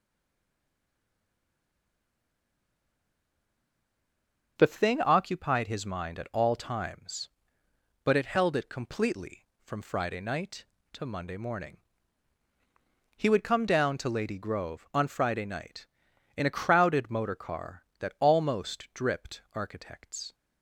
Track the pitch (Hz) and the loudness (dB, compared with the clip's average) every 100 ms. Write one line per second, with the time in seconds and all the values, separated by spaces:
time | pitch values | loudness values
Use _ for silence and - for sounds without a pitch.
0 | _ _ _ _ _ _ _ _ _ _ | _ _ _ _ _ _ _ _ _ _
1 | _ _ _ _ _ _ _ _ _ _ | _ _ _ _ _ _ _ _ _ _
2 | _ _ _ _ _ _ _ _ _ _ | _ _ _ _ _ _ _ _ _ _
3 | _ _ _ _ _ _ _ _ _ _ | _ _ _ _ _ _ _ _ _ _
4 | _ _ _ _ _ - 151 - 214 262 | _ _ _ _ _ 4 4 6 0 2
5 | - 170 - 180 - 127 107 107 98 92 | 4 2 2 -8 0 0 0 -4 -4 -6
6 | 82 90 - 110 117 117 - 117 82 - | -6 -8 -6 0 2 0 -4 -4 -4 -8
7 | - - - _ _ _ _ _ _ _ | -14 -12 -12 _ _ _ _ _ _ _
8 | - 139 131 190 180 143 - - 120 - | 2 2 2 2 2 0 -4 -10 -8 -2
9 | 226 98 - - _ _ - 107 - 101 | -2 -2 -10 -14 _ _ -10 -10 -4 -2
10 | 87 90 104 143 190 - - _ _ - | -2 -4 -4 -4 -6 -12 -18 _ _ -10
11 | 143 95 87 92 120 110 71 - _ _ | -8 -8 -8 -8 -6 -6 -8 -16 _ _
12 | _ _ _ _ _ _ _ _ _ _ | _ _ _ _ _ _ _ _ _ _
13 | _ _ 214 214 - 233 220 165 143 139 | _ _ 4 4 4 0 4 4 4 0
14 | 131 113 107 98 107 107 85 80 - 143 | -2 -2 -2 -6 -2 -2 -2 -8 -2 0
15 | 143 - 123 110 101 87 - - - _ | 0 0 0 0 -4 -8 -8 -16 -18 _
16 | _ _ _ - 143 - - 170 180 147 | _ _ _ -2 -2 0 6 6 8 4
17 | 117 113 107 95 - 85 87 92 _ _ | 0 -2 -2 -4 -6 -6 -8 -14 _ _
18 | 98 - 143 160 151 113 - - - - | -8 2 6 6 4 -2 -4 -10 -12 -2
19 | 127 95 - - _ 107 101 - - - | -2 -2 -6 -18 _ -8 -8 -10 -16 -18
20 | - - - _ _ _ | -14 -14 -14 _ _ _